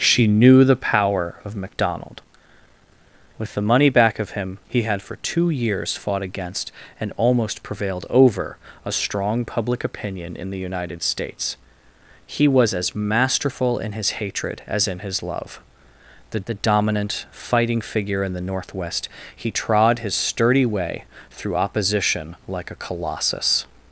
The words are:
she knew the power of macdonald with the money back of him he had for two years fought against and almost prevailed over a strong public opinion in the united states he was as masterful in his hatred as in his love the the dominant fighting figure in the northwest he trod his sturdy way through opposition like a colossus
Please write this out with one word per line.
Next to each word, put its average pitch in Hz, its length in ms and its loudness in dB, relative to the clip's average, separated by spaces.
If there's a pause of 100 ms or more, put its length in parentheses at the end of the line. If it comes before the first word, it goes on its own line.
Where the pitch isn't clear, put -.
she - 220 4
knew 123 380 8
the 131 240 4
power 101 480 0 (100)
of 104 100 -8
macdonald 92 640 -6 (1160)
with 110 160 -8
the 107 80 -2
money 127 300 4
back 117 260 4
of 107 140 -6
him 95 340 -6
he 123 160 0
had 107 180 -2
for - 220 -12
two 170 300 0
years 110 440 -2
fought 98 280 -2
against 92 480 -8 (280)
and 104 180 -6
almost 117 440 2
prevailed 95 480 -6
over 110 480 4 (260)
a 104 80 -6
strong 107 540 -2
public 120 380 -2
opinion 92 520 -6
in 95 140 -8
the 95 80 -6
united 90 460 -6
states - 520 -6 (680)
he - 220 2
was 127 260 4
as 95 220 -4
masterful 117 840 0
in 110 140 -6
his 104 300 -6
hatred 98 460 -6
as 101 220 -2
in 92 120 -6
his 98 220 -6
love - 380 -8 (720)
the 110 140 -2
the 113 100 -4
dominant 104 800 0
fighting 117 500 0
figure 101 420 -2
in 95 100 -2
the 90 80 -6
northwest 92 680 -6 (260)
he - 140 -6
trod 113 500 2
his 101 140 -6
sturdy 123 540 2
way 90 380 -4 (300)
through 98 200 -4
opposition 92 800 -2 (120)
like 90 220 -8
a 87 60 -10
colossus - 920 -4 (260)